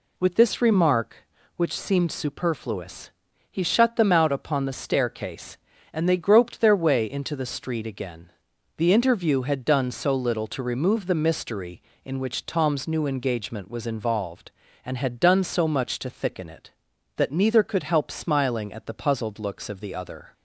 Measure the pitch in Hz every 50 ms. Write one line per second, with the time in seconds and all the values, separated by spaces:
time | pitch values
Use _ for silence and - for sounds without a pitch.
0 | _ _ _ _ 185 185 180 - 240 226 - - 247 226 214 190 175 151 131 117
1 | 113 _ - - _ _ _ _ _ _ _ - 175 156 - - - - 196 180
2 | 175 160 - - - 147 - - 175 170 156 - - 131 107 92 85 90 - -
3 | - - _ _ _ _ _ _ _ _ _ 196 180 - - - 233 226 226 -
4 | 220 202 180 165 160 147 139 135 _ - 156 139 135 135 131 - - - - 143
5 | 127 117 _ - 107 92 85 - - - - _ _ _ _ _ _ _ - 160
6 | 165 180 180 180 160 202 208 233 240 - - - - 220 208 185 165 160 139 120
7 | 110 104 135 143 135 - 151 131 131 - - - - 135 120 113 107 113 101 -
8 | 101 90 82 82 87 87 _ _ _ _ _ _ _ _ _ - 170 170 190 233
9 | 247 262 247 185 175 160 139 131 123 135 143 135 120 - 147 135 131 123 120 -
10 | - 147 135 131 123 120 113 110 110 107 - - 123 123 120 123 151 190 220 226
11 | 180 175 180 156 151 165 160 - - - 117 101 92 87 90 - _ _ _ _
12 | _ 127 131 131 131 127 - - _ - - 170 160 151 147 135 - 156 160 156
13 | 151 143 135 131 120 135 123 117 - - 120 104 90 98 117 120 107 120 113 110
14 | 104 117 113 107 95 85 87 - - - _ _ _ _ _ _ _ 131 127 117
15 | 139 123 120 117 - 175 185 190 185 - - - 165 156 151 139 120 - - -
16 | - 127 - - - 123 - - 92 82 80 - - - _ _ _ _ _ _
17 | _ _ _ - 143 - 139 170 202 220 208 226 208 - - 185 - - 175 156
18 | 147 - - - - - 151 147 139 131 120 113 107 104 - 110 _ - 110 -
19 | - 147 139 120 120 110 101 - 104 101 98 - - - 104 92 107 98 80 90
20 | 90 87 82 78 - - _ _